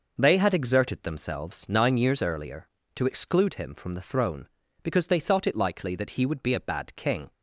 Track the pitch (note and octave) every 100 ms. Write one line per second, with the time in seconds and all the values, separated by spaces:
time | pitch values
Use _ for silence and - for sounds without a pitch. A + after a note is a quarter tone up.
0 | _ - C#3 F#3 G3+ F3+ B2 C3 B2+ F2+
1 | F2+ D#2 - D2 D#2+ - - G#2+ A#2+ B2+
2 | B2 C3+ F2+ D#2 D2 C#2+ - _ _ -
3 | B2+ - - F3 G3+ - C#2+ - F2+ F2+
4 | - C3+ A2 C#2+ C2+ _ _ _ - F#3
5 | E3 F3 - F#3+ - G#2+ F#2 - F#2+ F#2
6 | G2+ - C3 D3+ B2+ F#2+ - D2+ - -
7 | D3+ F#2 C#2+ _